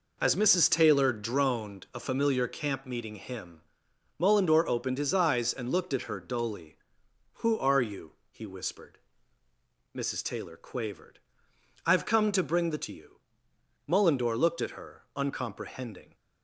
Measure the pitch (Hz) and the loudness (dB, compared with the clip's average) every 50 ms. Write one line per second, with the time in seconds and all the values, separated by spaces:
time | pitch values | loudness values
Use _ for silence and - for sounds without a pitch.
0 | _ _ _ _ 143 131 131 175 214 208 - 185 - - - 165 165 156 147 139 | _ _ _ _ 0 0 2 2 2 2 2 2 2 0 4 6 6 6 8 6
1 | 135 131 117 107 104 113 123 139 139 135 123 117 107 104 101 95 - _ - 123 | 4 2 2 0 -4 -2 0 2 2 2 0 -2 -4 -6 -8 -12 -14 _ -14 -8
2 | - - 131 135 143 147 135 127 123 120 - - - 147 139 135 - 131 123 120 | -4 -2 0 2 2 2 2 2 0 -2 -4 -6 -4 -4 -4 -4 -6 -8 -6 -6
3 | 110 110 107 98 - - 127 110 92 87 85 80 _ _ _ _ _ _ _ _ | -6 -8 -10 -10 -8 -8 -8 -8 -8 -12 -16 -20 _ _ _ _ _ _ _ _
4 | _ _ _ _ 165 196 214 208 190 160 156 156 - 127 123 120 - 131 127 135 | _ _ _ _ 2 4 4 4 4 6 4 4 4 2 -2 0 0 -2 -2 -2
5 | 147 139 185 190 175 151 135 123 120 - - - 123 123 143 185 170 - 139 120 | -2 0 2 2 2 4 2 2 0 -2 -4 -4 -4 0 0 0 0 0 -2 -2
6 | - - 107 95 87 85 127 120 120 117 104 92 82 78 - _ _ _ _ _ | -2 -4 -6 -6 -4 -4 -4 -2 -2 -2 -4 -6 -10 -16 -20 _ _ _ _ _
7 | _ _ _ _ _ _ _ - - 226 226 - 131 135 139 139 123 107 101 95 | _ _ _ _ _ _ _ -2 0 0 0 2 2 2 4 4 2 0 -4 -10
8 | 82 76 - _ _ _ _ - 113 101 92 92 87 - - 85 80 71 - _ | -12 -14 -18 _ _ _ _ -10 -10 -8 -8 -8 -8 -8 -8 -10 -18 -18 -20 _
9 | _ _ _ _ _ _ _ _ _ _ _ _ _ _ _ _ _ _ _ 127 | _ _ _ _ _ _ _ _ _ _ _ _ _ _ _ _ _ _ _ -6
10 | 117 - - - - - 127 117 101 85 82 - - - - 127 113 107 95 - | -6 -6 -6 -6 -6 -6 -6 -6 -6 -8 -12 -16 -16 -8 -6 -4 -4 -4 -6 -8
11 | - - _ - _ _ _ _ _ _ _ _ _ _ _ - _ 160 180 175 | -14 -20 _ -20 _ _ _ _ _ _ _ _ _ _ _ -4 _ 2 2 2
12 | - - 226 220 214 214 202 196 165 127 160 175 170 170 151 147 - - 98 80 | 2 2 2 4 4 4 2 0 0 2 0 2 2 0 -2 -4 -6 -8 -10 -12
13 | 76 - - _ _ _ _ _ _ _ _ _ _ _ _ _ _ - 165 202 | -14 -20 -20 _ _ _ _ _ _ _ _ _ _ _ _ _ _ 0 2 4
14 | 208 175 147 123 123 117 113 120 156 170 165 - 120 95 - - 85 78 78 - | 4 4 4 4 0 0 2 2 2 0 2 0 -4 -4 -4 -10 -12 -12 -14 -18
15 | _ _ _ 143 139 143 - - 131 113 101 - 104 - - - 131 117 101 82 | _ _ _ -2 -2 -2 -2 -2 -4 -4 -4 -8 -10 -8 -6 -8 -8 -8 -8 -12
16 | 76 - _ _ _ _ _ _ | -16 -18 _ _ _ _ _ _